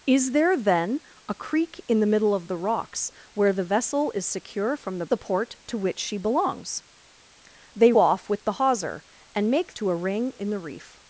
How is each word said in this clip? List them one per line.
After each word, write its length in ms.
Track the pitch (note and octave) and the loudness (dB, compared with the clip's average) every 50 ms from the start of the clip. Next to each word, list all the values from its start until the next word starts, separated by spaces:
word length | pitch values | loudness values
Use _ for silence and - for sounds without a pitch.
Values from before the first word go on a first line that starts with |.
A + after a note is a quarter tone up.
| _ | _
Is 240 | - C4 C4+ C4 C4 | 4 2 2 2 2
there 260 | A#3+ D4 D#4 F4+ F#4+ | 2 2 4 4 2
then 420 | C#4+ G#3 G3+ F3+ E3+ E3+ F#3+ B3 D#4 - - - - - - | 2 2 2 2 2 2 0 -2 -4 -6 -10 -20 -18 -10 -10
a 60 | G3+ | -10
creek 480 | - - - - D#4 E4 - - - - | -8 -6 -2 0 0 0 -2 -6 -14 -2
in 120 | - A#3 G#3+ | 0 2 2
the 80 | G#3+ | 4
middle 260 | G#3 G#3+ G#3+ A3 G#3 G3+ | 4 2 2 2 2 2
of 140 | F#3+ E3+ | 0 -2
the 100 | E3+ F#3 | -6 -6
rocks 540 | E3 F3 G#3 A#3 F#3+ - - - - - - - - - - - | -4 -2 -2 -2 -2 -4 -6 -8 -8 -8 -8 -10 -16 -20 -12 -2
where 180 | G#3 G3+ G3+ F#3+ | 2 2 2 2
the 100 | F#3+ F#3 | 2 0
vessel 480 | E3+ G3 A3 - - - C#4+ D4 C#4+ - | 0 0 0 0 0 0 0 0 0 -2
is 100 | G3 F3+ | -4 -6
secure 500 | - - F#3 - - - G3+ G3+ A#3 D4 | -4 -6 -8 -10 -8 -6 -4 -2 -2 -2
from 220 | C#4+ - F#3+ F#3 | -4 -6 -8 -6
the 80 | F3+ E3+ | -6 -2
the 120 | - - | -2 -2
port 400 | - - - F#3+ F#3 A3+ - - - - | -2 0 -2 -2 -2 -2 -4 -8 -18 -12
to 100 | - - | -8 -6
which 220 | G#3+ F#3+ F#3 - - | -2 -2 -2 -2 -4
she 180 | - - G#3+ | -6 -6 -6
belongs? 680 | G3+ F#3 G#3+ B3 D#4+ G4+ - - - E3 - - - - - - - - - - - - - - - - - - - - - - | -4 -2 0 0 2 0 0 -4 -6 -10 -10 -10 -12 -12 -16 -20 -20 -20 -20 -20 -20 -20 -20 -20 -20 -20 -20 -20 -20 -20 -16 2
They 180 | G3 A#3 B3 A#3 | 6 6 8 8
off 320 | A3 F#3 D3+ F3 F#3+ - - | 8 6 6 4 0 -2 -4
with 160 | G#3 - - | -6 -2 -2
the 80 | G#3+ G3 | -6 -2
hawser 500 | - C4+ C4+ B3+ G3+ F#3 B2 D#2+ - - - - - - - - | 0 2 0 2 0 -4 -8 -8 -10 -14 -20 -20 -20 -20 -8 -4
and 160 | G#3 G#3 G#3+ | -2 0 2
make 240 | B3+ D#4+ F4+ - - | 2 0 0 -4 -8
to 140 | - A3 F#3+ | -4 -2 -2
a 60 | F3 | -2
ring 360 | E3+ F3 F#3+ G3 G#3+ A#3+ C4 - - | -2 -2 -2 -2 -2 -4 -4 -6 -6
in 100 | G3+ G3+ | -6 -6
the 100 | G#3 G3 | -4 -6
reef. 380 | E3 D#3 - D#3+ - - - - - | -6 -10 -12 -14 -16 -20 -20 -20 -20